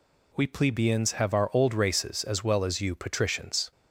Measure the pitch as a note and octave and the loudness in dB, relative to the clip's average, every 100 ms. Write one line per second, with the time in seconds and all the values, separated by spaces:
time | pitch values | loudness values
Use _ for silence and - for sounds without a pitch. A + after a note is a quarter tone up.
0 | _ _ _ - C#3 - C#3 A2+ A2+ A2+ | _ _ _ -2 -2 0 0 2 2 2
1 | A2 - G#2+ G#2 G#2 B2+ C3 G#2+ G2+ F2+ | 0 0 2 2 2 2 2 2 0 0
2 | - - - G2 A2 G#2 F#2 F2+ G2 F2 | -4 -6 -4 -2 0 2 0 -2 -4 -4
3 | - - G#2 - F#2 - - _ _ | -6 -2 -2 -2 -4 -6 -6 _ _